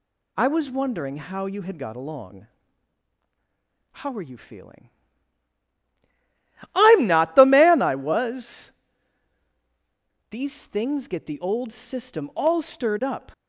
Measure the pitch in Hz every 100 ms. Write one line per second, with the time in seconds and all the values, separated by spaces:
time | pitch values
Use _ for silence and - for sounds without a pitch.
0 | _ _ _ - 254 320 277 254 269 202
1 | 139 143 156 190 196 202 185 165 120 113
2 | 139 151 92 98 107 _ _ _ _ _
3 | _ _ _ _ _ _ _ _ _ -
4 | 285 233 147 120 - 101 95 - 117 _
5 | _ _ _ _ _ _ _ _ _ _
6 | _ _ _ _ _ _ - 349 427 453
7 | 220 165 160 - 269 269 339 320 165 135
8 | 135 185 247 254 - - - _ _ _
9 | _ _ _ _ _ _ _ _ _ _
10 | _ _ _ 220 277 - - 202 247 285
11 | 226 165 - 147 180 226 247 - - 254
12 | - 156 143 - 294 339 294 - 226 208
13 | 269 180 - -